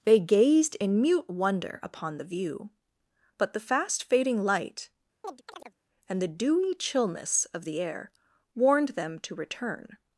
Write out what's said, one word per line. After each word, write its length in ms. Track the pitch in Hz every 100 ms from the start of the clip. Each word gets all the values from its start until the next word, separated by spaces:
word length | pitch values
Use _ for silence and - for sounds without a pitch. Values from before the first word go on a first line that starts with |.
They 160 | - 220
gazed 560 | 170 202 254 311 302
in 240 | - 196 202
mute 300 | 285 359 -
wonder 500 | 180 190 190 - -
upon 340 | 170 - 160 151
the 60 |
view; 480 | 180 175 180 139 208 _ _ _ _ _ _ -
but 160 | 208
the 60 | 220
fast 460 | - 262 392 -
fading 380 | - 254 262 226
light, 460 | 196 196 - - - _ _ _ 403 254 - - - _ _ _ _
and 140 | 190
the 60 | 180
dewy 440 | 160 247 339 381
chillness 760 | 359 - 269 220 165 - - -
of 180 | 165
the 160 | 160 151
air, 320 | 175 156 - _ _ _ _
warned 340 | 233 254 285 285
them 280 | - 160 160
to 160 | -
return. 640 | 160 156 - 240 - - - _